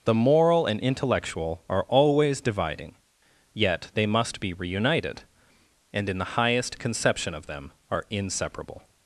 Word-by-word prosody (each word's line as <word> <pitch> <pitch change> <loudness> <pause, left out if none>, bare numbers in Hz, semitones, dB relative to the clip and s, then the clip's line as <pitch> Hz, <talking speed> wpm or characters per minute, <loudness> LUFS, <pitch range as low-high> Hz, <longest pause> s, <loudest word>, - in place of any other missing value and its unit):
The 115 - +4
moral 160 +8 +5
and 105 0 -1
intellectual 90 -9 -2
are 95 +1 0
always 145 +1 +4
dividing, 95 - -4 0.6
yet - - 0
they 105 - +2
must 115 +3 0
be 95 -4 -5
reunited, 90 +4 -1 0.7
and 100 -1 -2
in 95 - -3
the 90 -1 -5
highest 120 +1 +1
conception 120 -5 -1
of - - -11
them 70 -2 -12 0.2
are - - -2
inseparable. 100 -3 -5
110 Hz, 140 wpm, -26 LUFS, 95-130 Hz, 0.7 s, moral